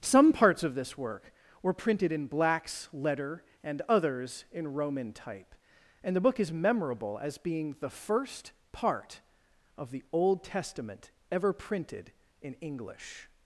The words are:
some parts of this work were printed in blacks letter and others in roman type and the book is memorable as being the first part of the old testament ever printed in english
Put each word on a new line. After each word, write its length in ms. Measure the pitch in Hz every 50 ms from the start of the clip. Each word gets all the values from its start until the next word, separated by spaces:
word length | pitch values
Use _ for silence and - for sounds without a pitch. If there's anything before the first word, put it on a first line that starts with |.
some 320 | - - - 262 294 320 294
parts 300 | - 226 196 165 - 175
of 120 | 151 123
this 220 | 135 127 - -
work 340 | - 135 113 107 98 - - _ _ _ - - _
were 120 | - 185 180
printed 380 | - - 226 214 196 196 165
in 160 | 160 156 143
blacks 640 | 127 143 151 160 160 165 165 - - - - - -
letter 540 | - 143 135 151 143 131 143 139 160 170 - _ _ _ -
and 180 | 151 143 143 -
others 580 | - 233 202 160 151 131 123 127 127 - - - _
in 220 | - 175 160 147 139
roman 400 | 147 147 147 139 135 123 110 107
type 400 | - - 120 107 95 92 _ - _ _ _ _ _ _ _ _ _ -
and 120 | 180 185
the 60 | 185
book 180 | 185 262 262 -
is 120 | 202 156
memorable 680 | 165 160 170 208 240 226 170 135 123 113 113 101 104 104
as 180 | - 147 147
being 380 | - - 175 165 160 156 151 139 -
the 100 | 151 131
first 640 | - - - - 208 247 269 254 - - - - - _ _ _
part 500 | - - - 214 143 101 104 - - - _ _ _ _ _ _ _ _ _ _ _
of 140 | - 151 117
the 120 | 131 131 - _
old 320 | - 165 180 190 196 180 -
testament 680 | - - 196 160 - - - 113 107 98 - - - _ _ _ _
ever 220 | 175 180 185 202 180
printed 580 | - - - 214 190 156 - 113 98 - - _ _ _ _ _ _
in 140 | - 139 127
english 720 | - - 156 143 123 110 - - - - - - - - - _ _ _